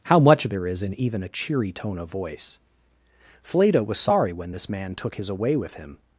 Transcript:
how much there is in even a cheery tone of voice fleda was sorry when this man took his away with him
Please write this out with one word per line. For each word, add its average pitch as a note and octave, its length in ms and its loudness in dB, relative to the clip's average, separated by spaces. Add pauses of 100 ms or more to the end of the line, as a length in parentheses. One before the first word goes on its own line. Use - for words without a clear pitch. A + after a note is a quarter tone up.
how E3+ 160 6
much D3 260 8
there G2 220 -4
is F2+ 140 -4
in G2 140 -4
even A2+ 280 -2
a F#2+ 60 -10
cheery B2 420 -4
tone F#2+ 280 -8
of E2+ 100 -10
voice E2+ 500 -8 (840)
fleda F3+ 400 4
was G#2 160 -2
sorry C3 340 2
when F2 180 -10
this F2+ 200 -8
man F#2+ 260 -6
took - 200 -8
his G2+ 140 -6
away A2 260 -2
with F#2 200 -6
him C#2+ 240 -16 (200)